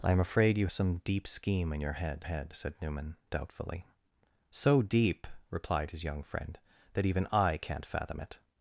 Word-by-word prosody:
'I 90 Hz, -, +4 dB
am 90 Hz, -, +5 dB
afraid 105 Hz, +4 st, +5 dB
you 100 Hz, -2 st, +3 dB
some 90 Hz, -3 st, +2 dB
deep 100 Hz, 0 st, -1 dB
scheme 90 Hz, -5 st, +1 dB
in 75 Hz, 0 st, -4 dB
your 75 Hz, 0 st, -2 dB
head 80 Hz, -2 st, -5 dB
head,' 80 Hz, -5 st, -6 dB
said -, -, -4 dB
Newman, 75 Hz, +1 st, -6 dB
doubtfully. 90 Hz, +1 st, -6 dB, 0.6 s
'So 140 Hz, -1 st, +6 dB
deep,' 110 Hz, -4 st, +3 dB, 0.2 s
replied 75 Hz, 0 st, -2 dB
his 85 Hz, 0 st, -6 dB
young 75 Hz, -2 st, -5 dB
friend, 70 Hz, -, -7 dB, 0.4 s
'that 100 Hz, -, +2 dB
even 95 Hz, 0 st, +1 dB
I 95 Hz, -7 st, +5 dB
can't -, -, -6 dB
fathom -, -, -5 dB
it. -, -, -12 dB
90 Hz, 180 wpm, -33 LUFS, 75-100 Hz, 0.6 s, So